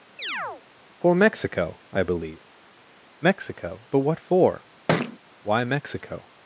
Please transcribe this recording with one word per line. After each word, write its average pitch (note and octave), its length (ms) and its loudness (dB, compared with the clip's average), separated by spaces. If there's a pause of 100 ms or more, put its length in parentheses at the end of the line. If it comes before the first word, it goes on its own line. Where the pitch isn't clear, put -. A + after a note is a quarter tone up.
(1000)
"For F3 140 4
Mexico, C3 640 2 (120)
I F#2+ 120 0
believe." E2 560 -6 (600)
"Mexico! - 680 -2
But C#3 120 2
what D3+ 180 0
for? C3+ 480 2 (720)
Why A2 240 0
Mexico?" B2 640 -6 (180)